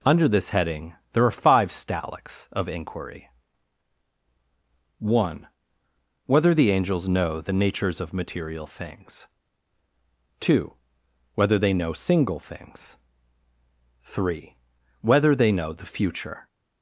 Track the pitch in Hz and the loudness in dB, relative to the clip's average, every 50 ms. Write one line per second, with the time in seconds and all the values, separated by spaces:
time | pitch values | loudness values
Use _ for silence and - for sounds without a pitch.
0 | _ - 156 170 170 127 104 98 - - - 98 87 82 78 76 78 82 - _ | _ 4 4 4 4 4 4 2 0 2 0 0 0 0 -4 -6 -10 -14 -18 _
1 | _ _ - 117 120 117 - - - 156 135 120 104 92 - - - - 92 82 | _ _ 0 2 2 2 0 2 4 4 6 6 4 0 -4 -6 -4 -4 -6 -6
2 | - - - - _ - - - - _ - 104 90 87 87 85 78 - - 85 | -6 -10 -14 -14 _ -12 -12 -12 -12 _ -6 -4 -4 -4 -6 -8 -8 -10 -10 -10
3 | 71 62 - - - _ _ _ _ _ _ _ _ _ _ _ _ _ _ _ | -12 -12 -14 -18 -20 _ _ _ _ _ _ _ _ _ _ _ _ _ _ _
4 | _ _ _ _ _ _ _ _ _ _ _ _ _ _ _ _ _ _ _ _ | _ _ _ _ _ _ _ _ _ _ _ _ _ _ _ _ _ _ _ _
5 | 110 104 117 117 101 85 80 - - - _ _ _ _ _ _ _ _ _ _ | -2 0 2 2 0 0 -6 -12 -16 -20 _ _ _ _ _ _ _ _ _ _
6 | _ _ _ _ _ - 131 151 151 175 170 151 135 104 95 95 92 95 98 87 | _ _ _ _ _ 2 2 4 4 4 4 4 4 4 4 2 0 0 -2 -2
7 | 87 95 92 92 90 82 78 80 80 - 95 95 101 101 - - 104 92 85 - | 0 0 0 2 0 0 -4 -6 -4 -2 0 0 0 0 0 -2 -4 -2 -2 -4
8 | 87 82 90 92 87 - - 87 80 80 80 80 78 - - - 87 - - - | -6 -6 -6 -8 -8 -6 -8 -8 -8 -8 -8 -10 -10 -12 -12 -14 -12 -14 -14 -18
9 | 98 - - - - _ _ _ _ _ _ _ _ _ _ _ _ _ _ _ | -20 -20 -18 -18 -20 _ _ _ _ _ _ _ _ _ _ _ _ _ _ _
10 | _ _ _ _ _ _ _ _ - - 160 104 78 - - _ _ _ _ _ | _ _ _ _ _ _ _ _ 2 2 2 2 2 -4 -14 _ _ _ _ _
11 | _ _ _ _ _ _ _ - 101 101 107 98 101 101 95 90 82 82 - - | _ _ _ _ _ _ _ 0 2 2 4 2 4 2 2 0 0 -2 -2 -2
12 | - - 175 170 139 101 85 - - - 82 - - - - - - - - _ | 0 2 4 2 2 0 -2 -6 -10 -14 -16 -16 -16 -18 -16 -16 -16 -16 -18 _
13 | _ _ _ _ _ _ _ _ _ _ _ _ _ _ _ _ _ _ _ _ | _ _ _ _ _ _ _ _ _ _ _ _ _ _ _ _ _ _ _ _
14 | _ - - - 95 90 85 78 - - _ _ _ _ _ _ _ _ _ _ | _ -8 -4 -2 0 0 -2 -4 -10 -18 _ _ _ _ _ _ _ _ _ _
15 | - 110 123 147 143 156 143 123 120 107 101 92 80 78 80 - - - - - | 2 4 4 6 6 4 4 4 4 2 2 0 -2 -6 -8 -12 -14 -12 -4 -2
16 | 104 87 - - - 78 - - - _ _ _ _ _ _ _ | -2 -2 -2 -6 -10 -10 -14 -14 -18 _ _ _ _ _ _ _